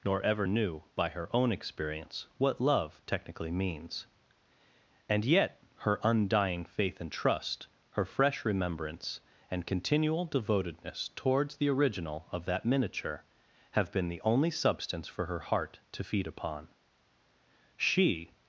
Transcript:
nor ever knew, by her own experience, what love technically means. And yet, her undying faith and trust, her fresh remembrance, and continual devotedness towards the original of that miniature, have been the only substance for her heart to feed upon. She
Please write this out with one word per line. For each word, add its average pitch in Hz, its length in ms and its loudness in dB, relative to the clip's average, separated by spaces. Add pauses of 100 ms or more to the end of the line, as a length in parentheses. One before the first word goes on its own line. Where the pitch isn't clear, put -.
nor 95 200 0
ever 104 240 2
knew, 95 380 0 (120)
by 85 140 0
her 82 260 -6
own 123 160 4
experience, - 760 -6 (100)
what 131 240 2
love 123 460 0
technically 82 440 -4
means. 87 560 -4 (1000)
And 107 160 2
yet, 151 380 2 (140)
her 104 260 2
undying 101 600 4
faith - 360 -2
and 80 100 -6
trust, - 560 -2 (240)
her 95 140 0
fresh 139 400 0
remembrance, 87 760 -2 (300)
and 90 160 -4
continual 156 580 0
devotedness 101 920 -2
towards 139 420 0
the 143 120 0
original 98 640 0
of 87 140 -4
that 90 200 -2
miniature, 110 580 0 (480)
have 98 200 2
been 90 180 0
the 87 120 -6
only 135 300 4
substance 87 560 -2
for 87 200 -4
her 87 120 -4
heart 85 400 -2 (120)
to - 120 -8
feed 95 260 -2
upon. 78 420 -8 (1080)
She 95 580 2 (140)